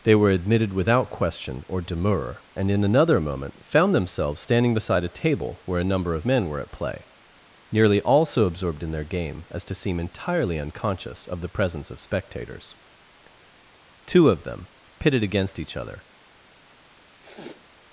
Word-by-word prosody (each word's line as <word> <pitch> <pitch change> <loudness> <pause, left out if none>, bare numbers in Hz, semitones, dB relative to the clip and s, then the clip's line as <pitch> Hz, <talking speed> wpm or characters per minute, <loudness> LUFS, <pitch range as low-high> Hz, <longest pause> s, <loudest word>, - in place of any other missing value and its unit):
They 110 -1 +7
were 105 -1 +6
admitted 105 +3 +2
without 115 +7 +2
question 65 +1 -4
or 95 -1 -4
demur, 90 +3 -2
and 95 +1 -1
in 100 +1 +2
another 155 +11 +5
moment 70 -2 -7
found - - +4
themselves 75 -5 -1
standing 120 0 +3
beside 105 -5 +1
a 85 - -3
table 145 - -2
where 90 -1 -2
a 90 +2 -1
number 90 -3 0
of 80 - -5
men 125 -6 +2
were 75 -2 -5
at - - -12
play, - - -7 0.7
nearly 110 -2 +5
all 155 +9 +5
so 125 -7 +2
absorbed 85 -3 -4
in 85 -2 -6
their 75 -1 -5
game 80 -1 -6
as 85 - -8
to 95 - -7
seem 90 -2 -3
entirely 90 - -2
unconscious 75 0 -6
of 90 -2 -8
the 90 - -7
presence 85 -8 -3
of - - -13
spectators. - - -7 1.3
Two - - +7
of - - +1
them, - - -11 0.3
pitted 130 -7 +3
against 95 -1 -1
each - - -8
other - - -10
95 Hz, 165 wpm, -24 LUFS, 85-110 Hz, 1.3 s, They